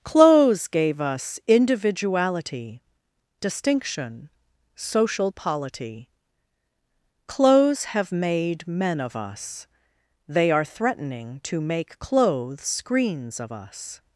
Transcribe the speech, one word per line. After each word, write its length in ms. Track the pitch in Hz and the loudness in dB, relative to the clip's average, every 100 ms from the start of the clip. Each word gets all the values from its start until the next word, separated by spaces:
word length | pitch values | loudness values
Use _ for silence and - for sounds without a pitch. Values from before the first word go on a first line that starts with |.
Clothes 640 | - 311 320 311 277 196 - | 2 8 10 10 6 2 -2
gave 320 | 165 156 147 | 0 0 0
us 400 | 143 135 - - - | -4 -4 -8 -8 2
individuality, 1300 | 226 254 240 208 190 202 185 180 175 - 131 113 117 _ _ _ _ _ _ | 4 4 0 -2 -2 -2 0 -2 -4 -8 -10 -12 -16 _ _ _ _ _ _
distinction, 880 | 202 - 277 277 - - 123 113 151 _ _ _ _ | -6 -2 0 0 -2 -8 -10 -12 -18 _ _ _ _
social 560 | - - 220 220 - 196 | -14 -4 0 0 0 -2
polity; 800 | - 175 151 135 - 117 110 123 _ _ _ _ _ _ _ _ _ _ _ - | -2 -6 -4 -6 -10 -12 -12 -20 _ _ _ _ _ _ _ _ _ _ _ -14
Clothes 580 | - 269 269 285 285 | 2 6 6 4 0
have 260 | - 214 190 | -2 -4 -2
made 560 | 175 175 170 170 165 - | -2 0 0 -2 -4 -6
Men 320 | 175 185 160 | -4 -2 -2
of 160 | 127 | -4
us; 520 | 117 101 104 - - - _ _ _ _ _ - | -6 -8 -10 -14 -14 -18 _ _ _ _ _ -4
they 240 | 156 170 | 0 2
are 140 | 151 | 2
threatening 760 | 156 - 233 - 143 123 117 135 | -2 -4 -4 -4 -8 -8 -12 -12
to 180 | - 165 | -6 -4
make 400 | 156 165 165 - | -2 -4 -6 -14
Clothes 600 | - 269 233 135 123 139 | 0 2 4 2 -6 -8
screens 800 | - - - 254 240 156 117 - | -8 -8 -2 0 0 -4 -8 -10
of 140 | 113 | -10
us. 500 | 110 95 - - - _ | -12 -14 -16 -18 -18 _